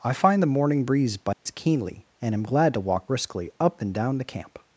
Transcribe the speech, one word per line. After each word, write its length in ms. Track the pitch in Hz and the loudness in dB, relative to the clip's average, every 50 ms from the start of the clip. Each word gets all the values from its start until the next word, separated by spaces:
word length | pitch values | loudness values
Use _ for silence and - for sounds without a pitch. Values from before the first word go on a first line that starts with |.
| - | -2
I 100 | 117 131 | -2 0
find 280 | - - 190 202 196 | 4 4 4 6 4
the 60 | 180 | 2
morning 360 | 147 135 139 143 147 147 143 127 | 2 2 2 2 2 2 0 0
breeze 340 | 127 135 143 139 117 101 | 2 2 2 2 0 -2
bites 340 | 98 _ 101 101 _ _ - | -2 _ -4 -4 _ _ -14
keenly, 560 | - - - 160 160 139 101 90 - - - _ _ _ 120 | -14 -4 0 0 0 0 -2 -4 -8 -12 -20 _ _ _ -4
and 100 | 117 107 | -2 -2
am 80 | 107 | -2
glad 320 | 110 107 123 143 160 160 120 | -2 0 2 2 2 2 2
to 60 | 110 | 0
walk 280 | 95 95 92 92 - | -2 0 -2 -2 -2
briskly 460 | - 131 120 - - - 98 87 80 _ _ | -4 -4 -4 -4 -6 -6 -8 -8 -8 _ _
up 220 | 160 175 - - | 0 0 0 0
and 120 | 110 101 | -6 -4
down 260 | 95 107 113 127 135 135 | -2 -2 -2 -2 -2 -4
the 60 | 131 | -6
camp. 360 | - - 101 76 - _ - _ _ _ | -8 -10 -12 -12 -12 _ -20 _ _ _